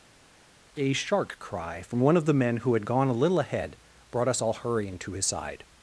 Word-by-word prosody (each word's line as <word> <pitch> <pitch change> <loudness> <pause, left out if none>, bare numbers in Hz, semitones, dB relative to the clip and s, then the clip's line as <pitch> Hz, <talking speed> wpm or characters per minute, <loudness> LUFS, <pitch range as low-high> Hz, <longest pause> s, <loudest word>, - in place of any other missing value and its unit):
A 135 -1 +1
shark 130 - -1
cry 85 +2 -9
from 120 +7 -4
one 145 +6 +6
of 170 -3 +3
the 155 - +4
men 120 -3 +2
who 120 +1 +1
had 110 -2 0
gone 130 +3 +2
a - - +2
little 155 +8 +3
ahead 140 - -3 0.3
brought 125 +1 0
us 125 - +1
all 110 0 +1
hurrying 105 -7 -4
to 100 - -9
his 95 +1 -1
side. - - -2
120 Hz, 215 wpm, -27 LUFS, 110-135 Hz, 0.3 s, one